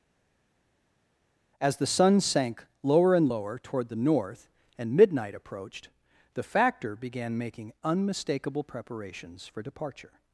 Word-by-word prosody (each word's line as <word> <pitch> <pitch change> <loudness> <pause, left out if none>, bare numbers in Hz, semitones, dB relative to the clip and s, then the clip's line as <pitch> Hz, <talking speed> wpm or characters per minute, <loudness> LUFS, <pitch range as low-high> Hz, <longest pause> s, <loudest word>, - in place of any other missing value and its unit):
As 140 -3 +1
the 140 - -2
sun 190 +6 +5
sank 135 - -1 0.2
lower 170 +6 +5
and 155 -7 +4
lower 110 0 -6
toward 125 -2 -6
the 115 - -10
north 155 +7 -1 0.3
and - - -4
midnight 445 - +5
approached, - - -14 0.5
the - - -5
Factor 250 - 0
began 120 -2 -8
making 115 -1 -9
unmistakable 155 -5 -3
preparations 100 -8 -13
for - - -12
departure. - - -13
130 Hz, 120 wpm, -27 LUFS, 115-160 Hz, 0.5 s, sun